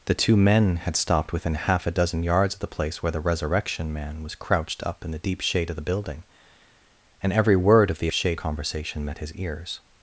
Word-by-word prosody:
The - - +1
two 110 - +4
men 100 -2 +5
had 85 - -5
stopped 75 +3 +1
within 85 -1 -2
half 90 +3 0
a 85 - -1
dozen 85 -1 0
yards 95 +3 +2
of 100 - -16
the - - -4
place 75 +3 -5
where 85 - 0
the 80 - -4
Resurrection 80 -1 -1
Man 75 +1 -8
was 75 - -9
crouched - - -2
up - - -6
in - - -7
the 80 - -7
deep 95 +1 -4
shade 85 -2 0
of 85 - -5
the - - -8
building; 85 -2 -5 1.0
and 95 -1 0
every 110 -2 +5
word 100 +2 +7
of - - -6
the 85 - -2
shade 85 -1 0
conversation 75 0 -5
met 70 +1 -7
his 75 +1 -9
ears. 85 -1 -7
85 Hz, 220 wpm, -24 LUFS, 80-95 Hz, 1.0 s, word